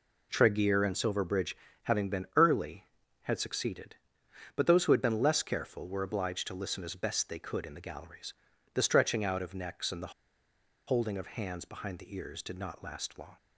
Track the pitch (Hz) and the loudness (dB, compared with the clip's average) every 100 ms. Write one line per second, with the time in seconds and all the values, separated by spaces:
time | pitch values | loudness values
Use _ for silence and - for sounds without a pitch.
0 | _ _ _ - 113 104 101 101 101 95 | _ _ _ 4 6 6 4 4 2 0
1 | 113 101 90 98 87 - - _ - 107 | 0 0 0 0 0 -6 -18 _ 0 0
2 | 98 92 92 - 165 123 78 71 _ _ | 0 -2 0 6 6 6 0 -8 _ _
3 | _ _ - 117 - - 120 92 - - | _ _ -4 -2 -2 -4 -4 -6 -12 -18
4 | _ _ _ - - - 139 175 - 127 | _ _ _ -20 -8 0 6 6 6 4
5 | 117 110 139 151 - 87 78 - 87 98 | 4 4 4 2 -2 -4 -4 -10 -6 -4
6 | 95 104 92 90 - 92 95 - 85 95 | -2 0 -2 -2 -6 -6 -4 -4 -6 -4
7 | 107 - - 82 - 104 78 76 87 73 | -2 -2 -4 -6 -4 -4 -4 -10 -10 -10
8 | 76 - - - _ _ _ - - 143 | -12 -14 -16 -16 _ _ _ -2 4 4
9 | 123 113 101 92 90 95 87 - - 87 | 4 0 0 -2 -4 -6 -8 -6 -6 -6
10 | 87 - _ _ _ _ _ _ - 123 | -8 -10 _ _ _ _ _ _ -2 0
11 | 110 98 92 - 98 87 - - 101 87 | 0 -4 -6 -6 -6 -6 -8 -8 -8 -8
12 | 95 98 71 - - 92 92 - 85 76 | -8 -8 -8 -10 -10 -8 -8 -8 -12 -8
13 | - - 76 87 _ | -10 -10 -16 -18 _